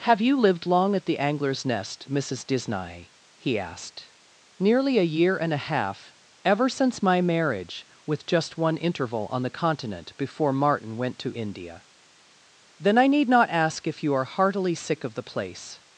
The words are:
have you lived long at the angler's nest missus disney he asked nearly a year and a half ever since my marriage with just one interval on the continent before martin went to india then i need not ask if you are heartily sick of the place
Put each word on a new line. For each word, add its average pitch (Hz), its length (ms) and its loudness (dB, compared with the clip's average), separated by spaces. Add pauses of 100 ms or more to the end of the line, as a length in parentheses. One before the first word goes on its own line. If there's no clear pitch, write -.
have 233 140 6
you 247 160 4
lived 190 320 4
long 180 300 4
at 180 100 -2
the 156 140 0
angler's 143 460 -2
nest 113 440 -4
missus 135 360 -4
disney 92 680 -6 (260)
he 117 220 -2
asked - 540 -14 (440)
nearly 247 400 2
a 185 60 4
year 170 320 2
and 165 160 -2
a 139 160 -4
half 110 460 -4 (320)
ever 208 240 2
since 254 320 -2
my 180 180 4
marriage 160 680 -2 (200)
with 151 200 -4
just - 320 -2
one 160 200 0
interval 120 520 -2
on 127 120 -2
the 127 80 -2
continent 123 680 -4
before 139 380 0
martin 135 420 0
went 123 240 -6
to 117 160 -8
india 92 500 -10 (960)
then 202 180 4
i 254 80 8
need 277 240 4
not 240 220 6
ask 160 340 0
if 160 160 -4
you 147 140 0
are 131 100 0
heartily 190 480 0
sick - 300 -4
of 117 100 -8
the - 160 -10
place - 540 -8 (160)